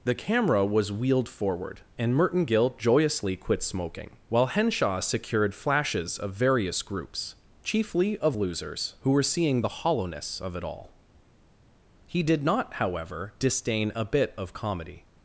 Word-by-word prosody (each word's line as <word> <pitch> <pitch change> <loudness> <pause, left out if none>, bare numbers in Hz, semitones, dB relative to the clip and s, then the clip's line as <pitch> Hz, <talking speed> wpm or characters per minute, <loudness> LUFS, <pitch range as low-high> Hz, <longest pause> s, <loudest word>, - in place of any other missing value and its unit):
The 125 0 +1
camera 210 - +3
was 105 0 +1
wheeled 125 +3 +1
forward 95 -3 -4
and 120 +1 0
Merton 180 +2 +3
Gill 115 0 +4
joyously 120 -4 +2
quit - - -1
smoking 85 -3 -5
while 120 +3 +4
Henshaw 210 - +1
secured 105 +2 0
flashes 140 - 0
of 100 -2 -6
various 115 -4 +2
groups, - - -7 0.3
chiefly 210 -2 +1
of 155 -7 +1
losers 90 -7 -3
who 135 - +2
were 140 +1 +5
seeing 140 -3 +2
the 110 -3 -3
hollowness 95 - -2
of 95 -1 -7
it 90 0 -7
all. - - -11 1.0
He 175 - -1
did 160 -3 +2
not, 165 - +1
however, 85 +2 -4
disdain 115 -4 +1
a 110 - -1
bit 125 +7 +1
of 95 -3 -8
comedy. 95 -7 -7
115 Hz, 150 wpm, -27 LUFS, 95-150 Hz, 1.0 s, were